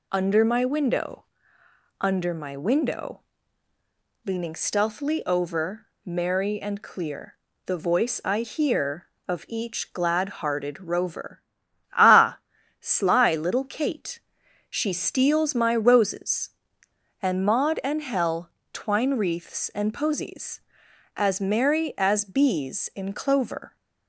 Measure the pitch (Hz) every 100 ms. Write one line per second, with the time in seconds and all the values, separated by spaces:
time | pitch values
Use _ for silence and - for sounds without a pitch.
0 | _ 190 190 208 226 240 254 294 277 165
1 | - - _ _ _ _ _ _ _ _
2 | 190 190 175 165 147 139 160 285 247 -
3 | - - _ _ _ _ _ _ _ _
4 | _ _ 214 185 170 165 - 208 214 220
5 | 285 311 - 180 175 170 160 220 _ _
6 | - 175 175 185 202 208 208 202 - -
7 | 160 143 - _ _ _ - 180 175 175
8 | 240 - 185 208 233 - 294 190 143 160
9 | _ _ - 175 - 226 226 - - -
10 | 175 175 196 - 151 143 143 143 165 175
11 | 180 - - - _ _ _ _ _ -
12 | 214 208 110 - _ _ _ _ - -
13 | 190 226 214 160 160 233 269 - 277 -
14 | - - _ _ _ _ _ - 202 175
15 | - - 269 311 311 240 233 233 214 247
16 | 214 - - - - _ _ _ _ _
17 | _ _ 190 185 196 233 294 320 277 311
18 | 277 208 170 165 175 _ _ - - 208
19 | 262 262 190 170 - - - - 208 220
20 | 302 262 156 - - - _ _ _ _
21 | _ - 202 190 196 214 269 311 320 -
22 | 190 208 202 262 277 170 135 - - -
23 | 190 196 - 277 233 - - _ _ _